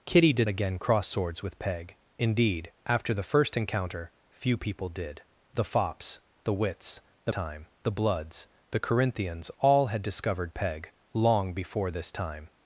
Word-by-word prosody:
Kitty 165 -4 +8
did 115 -3 +3
again 95 -2 -1
cross 105 -2 +3
swords 85 -4 -1
with 100 -2 -7
Peg. 95 0 -5 0.2
Indeed, 110 -8 +2
after 120 0 +2
the 100 - -2
first 145 +7 +3
encounter, 90 -6 -3 0.2
few 125 -1 0
people 100 -4 -5
did. 75 -3 -8 0.3
The - - +1
fops, - - 0 0.2
the 110 - +1
wits, 100 -3 0 0.2
the - - 0
time, 75 +1 -4
the 115 - 0
bloods, 95 -6 -1 0.2
the - - +1
Corinthians 105 -9 0
all 140 0 +7
had 110 -3 -3
discovered 95 -4 -1
Peg 85 -4 -4 0.2
long 110 -5 +4
before 95 +1 -3
this 85 -1 -2
time. 80 -4 -7
100 Hz, 155 wpm, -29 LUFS, 85-115 Hz, 0.3 s, Kitty